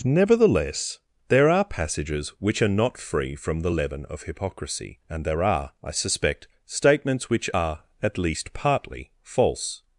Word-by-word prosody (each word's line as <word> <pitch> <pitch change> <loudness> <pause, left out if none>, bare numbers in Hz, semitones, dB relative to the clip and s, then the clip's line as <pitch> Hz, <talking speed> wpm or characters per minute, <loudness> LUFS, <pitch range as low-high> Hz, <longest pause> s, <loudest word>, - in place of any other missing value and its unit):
Nevertheless 200 - +4 0.3
there 140 +4 +7
are 185 +4 +5
passages 75 - -4
which 105 +4 0
are 115 - +6
not 110 +5 +1
free 65 +2 -4
from 80 +2 -4
the 90 - -1
leaven 80 -5 -2
of - - -11
hypocrisy, - - -7
and 80 -1 -7
there 80 - 0
are, 70 -1 0
I - - -8
suspect, - - 0 0.2
statements 135 -5 +2
which 115 - 0
are 80 -3 -2 0.2
at 105 -2 -1
least 85 -3 -3
partly 65 0 -2
false. - - -1
95 Hz, 150 wpm, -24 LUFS, -, 0.3 s, there